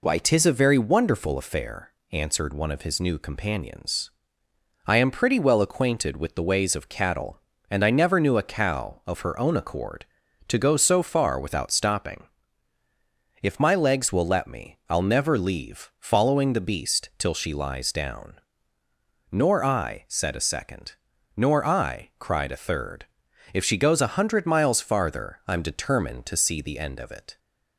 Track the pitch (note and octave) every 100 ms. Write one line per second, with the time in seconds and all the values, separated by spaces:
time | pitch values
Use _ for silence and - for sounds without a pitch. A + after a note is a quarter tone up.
0 | - E2 - D#3+ E3 B2 C#3 C#3 A2 G3+
1 | A#3 B2 F2+ C2+ - D2+ A1+ G1+ - _
2 | _ D#2 D2+ - D#2 D2 D#2 C#2+ D2+ -
3 | F2+ D#2 - C#2 G2 G#2 B1+ G1+ - -
4 | - _ _ _ _ _ _ _ - A2
5 | C3 - B3+ B3+ C3+ A2+ G2 - B2+ A#2
6 | D2+ C2+ D#2+ - E2 F#2+ F#2+ - - -
7 | F#2+ D#2 - - _ _ _ G2+ G#2 C3
8 | E3+ F3+ D3 A#2 - - G2 C#2 G1+ -
9 | - F2 E2+ - C#3 C#3+ - C2+ G#1+ G1+
10 | - _ _ _ - A#2 C3+ D3+ - F3+
11 | E3+ E3 A2 C2 C#2+ D2 - - G#2 G#2
12 | - - - _ _ _ _ _ _ _
13 | _ _ _ _ G2 - D3+ F#3+ C#3+ C3+
14 | B2 F#2 E2+ F#2 - A1+ - _ _ E2
15 | F#2+ B2 C#3+ C3 F#2 F2 B1 - - _
16 | - G#2+ A#2 C#3 C#3 A#2+ F2+ F#2 - -
17 | - _ F2 D#2+ E2 D2 C#2 C2+ C2+ D#2
18 | C#2+ G#1+ - - _ _ _ _ _ _
19 | _ _ _ F#2 D#3+ G3+ C3+ B2+ B1+ G1+
20 | _ - D2+ - - C2 - - - -
21 | _ _ _ - C3 D3 D3+ F#3 C#2+ B1
22 | - _ - D#2 C#2 C2 - D#2 G1+ -
23 | - _ _ _ - - - G2+ D3 E3
24 | A#2+ - G#3+ G#3+ E3 D#3+ D3 A2+ - G#2
25 | E2+ C#2+ G1+ - - F2 D#2+ - - C3
26 | C#2 A#1+ - E2+ - D#2+ D2+ C2 D2+ B1+
27 | A#1+ - - - _ _ _